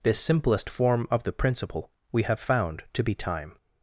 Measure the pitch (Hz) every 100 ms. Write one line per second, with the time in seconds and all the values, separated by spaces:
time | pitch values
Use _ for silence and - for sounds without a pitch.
0 | 117 110 - 160 135 104 - - 123 120
1 | 117 117 98 - 135 123 101 80 - _
2 | _ 113 - 110 - 127 87 78 - -
3 | 113 101 - 82 76 - _ _